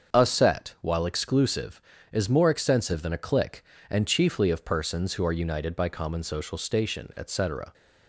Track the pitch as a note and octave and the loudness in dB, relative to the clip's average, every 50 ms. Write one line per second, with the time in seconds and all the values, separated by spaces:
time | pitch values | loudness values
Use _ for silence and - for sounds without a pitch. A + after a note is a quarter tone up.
0 | _ _ - A#2+ B2+ - - - C3 G2+ D2+ - - - - _ - E2+ E2 E2 | _ _ 6 6 6 6 4 4 4 4 4 2 -8 -18 -18 _ -2 -2 0 0
1 | E2+ E2+ - - - - C3 C3+ C#3 A#2+ - D#2 A#1 - - - _ - - - | 0 -2 -2 -4 -2 2 4 4 4 2 0 -4 -6 -8 -12 -18 _ -20 -20 -20
2 | - _ - A2 G2+ G2 B2+ D3+ F3 E3 D#3 - - - C3+ A#2+ - - F2 D#2 | -20 _ -4 -2 0 2 4 4 4 4 2 2 2 2 2 2 2 0 -4 -4
3 | D#2+ E2 E2+ - - - C#3+ C3 - - - - _ _ - - - - - G#2 | -2 -4 -4 -4 -2 0 0 0 0 -2 -6 -20 _ _ -20 -20 -10 -2 0 0
4 | G#2+ - - - F3+ F3 - - G#2 F2+ E2 E2 _ - E2+ D#2+ D#2 - - E2+ | 0 0 2 2 2 0 2 2 2 2 2 -2 _ -4 -2 -2 -2 -4 -4 -4
5 | F#2 F#2+ - - F2+ E2+ E2+ E2 E2+ E2 D#2 D2+ D2+ E2 E2+ - F2+ E2+ - - | -4 -4 -2 -2 -2 0 0 -2 -2 -2 -4 -4 -4 -4 -2 -2 -4 -4 -2 -6
6 | E2 D#2 E2 E2 D#2+ - D#2 D2+ - - - D#2+ - - - A2 A2 G#2 - - | -6 -4 -4 -6 -6 -6 -6 -6 -6 -8 -8 -8 -6 -2 -2 -2 -2 -2 -6 -10
7 | - - - - - - - - G2 E2+ D2 - - - _ _ _ _ _ _ | -12 -14 -14 -14 -12 -8 -4 -2 -2 -2 -4 -6 -10 -12 _ _ _ _ _ _
8 | _ | _